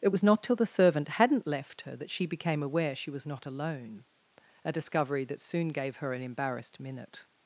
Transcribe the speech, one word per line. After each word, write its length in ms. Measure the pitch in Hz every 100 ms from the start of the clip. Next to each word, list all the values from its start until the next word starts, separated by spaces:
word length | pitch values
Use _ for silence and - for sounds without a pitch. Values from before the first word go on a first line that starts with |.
It 120 | 202
was 120 | 190
not 200 | 208 214
till 140 | - 240
the 100 | 226
servant 420 | - 180 147 143
hadn't 380 | - 247 277 -
left 360 | 143 135 -
her 140 | 143 127
that 140 | 147
she 160 | - 175
became 360 | 165 170 151
aware 320 | 143 160 156
she 160 | 131 -
was 160 | 139 147
not 200 | 143
alone 600 | 143 135 156 143 117 107 - _ _ _ _ _ 156
a 60 |
discovery 500 | 160 - 165 135 143
that 160 | 127 143
soon 300 | - 170 165
gave 280 | 143 135 -
her 160 | 139
an 80 | 127
embarrassed 600 | 127 120 135 120 120 -
minute. 440 | 135 131 - - - _